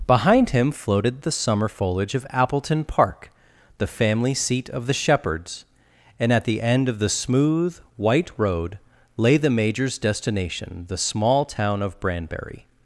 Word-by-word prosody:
Behind 210 - +6
him 125 +2 +2
floated 120 +1 -1
the 165 +1 -3
summer 110 -7 +1
foliage 100 +1 -3
of 135 0 -3
Appleton 140 +4 0
Park - - 0 0.5
the - - -2
family 115 +4 0
seat 125 -1 -1
of 125 - -7
the 140 - 0
Shepherds 85 - -1 0.5
and 115 +1 +2
at 115 -2 +3
the 110 -2 -1
end 125 +3 +2
of 120 -5 -2
the 105 -1 0
smooth, 150 - +1 0.2
white 130 - +2
road 95 -2 -2 0.4
lay 120 +7 +5
the 155 0 +1
Major's 125 +3 0
destination 100 -6 -4
the 95 - -7
small 125 +10 +2
town 105 -7 -3
of 100 -3 -5
Branbury. 85 -4 -7
115 Hz, 155 wpm, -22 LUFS, 105-135 Hz, 0.5 s, Behind